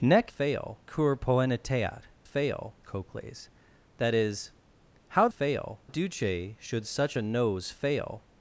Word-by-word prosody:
"Nec 220 - +7
fail 140 - -2
cur 150 -3 +3
poeniteat," 125 -4 +1 0.2
fail 140 -6 -2
Cocles; 95 -2 -10 0.5
that 115 0 +3
is, 105 -2 +1 0.6
"How 225 - +7
fail 140 - -2
duce 110 - -2
should 115 -3 -4
such 140 +4 0
a 125 - 0
nose 105 -4 0
fail?" 140 0 -2
120 Hz, 115 wpm, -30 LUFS, 110-145 Hz, 0.6 s, Nec